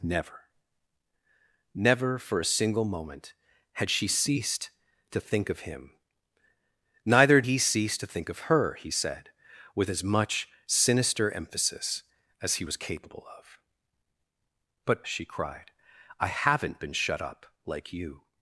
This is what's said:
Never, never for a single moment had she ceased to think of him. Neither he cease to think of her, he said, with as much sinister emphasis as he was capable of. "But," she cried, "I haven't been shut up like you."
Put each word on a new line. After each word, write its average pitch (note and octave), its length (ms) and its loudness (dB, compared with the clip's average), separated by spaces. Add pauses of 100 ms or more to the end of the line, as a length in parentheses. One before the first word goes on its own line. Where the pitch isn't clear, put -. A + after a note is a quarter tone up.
Never, E2+ 380 -4 (1300)
never B2+ 420 4
for G#2+ 220 -2
a E2 60 0
single A2 400 2
moment D#2+ 480 -8 (400)
had - 160 -2
she - 180 0
ceased - 640 -2 (400)
to - 80 -2
think G2+ 300 -2
of F2+ 120 -6
him. C#2+ 300 -12 (1120)
Neither C3+ 360 8
he C3 180 0
cease G#2+ 400 0
to G2+ 80 -8
think E2+ 220 -6
of E2+ 120 -10
her, C3 340 2
he - 160 -12
said, - 400 -6 (440)
with G2 140 0
as F2 140 -4
much G#2+ 460 0 (180)
sinister A#2+ 640 2
emphasis - 720 -6 (380)
as F#2 140 -2
he F#2 100 -4
was D2+ 140 -6
capable - 500 -12 (120)
of. - 200 -20 (1300)
"But," - 220 -2
she - 200 -8
cried, - 460 -8 (480)
"I F#2+ 80 0
haven't - 520 0
been D2+ 140 -10
shut - 280 -2
up - 260 -12 (180)
like D2+ 280 -8
you." E2+ 300 -10 (180)